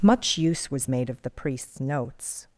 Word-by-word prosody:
Much 235 +4 +8
use 165 -2 +1
was 135 -2 0
made 125 -1 0
of 130 0 -7
the 125 - -5
priest's 135 -3 -6
notes. 135 -2 -3
135 Hz, 185 wpm, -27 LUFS, 125-160 Hz, -, Much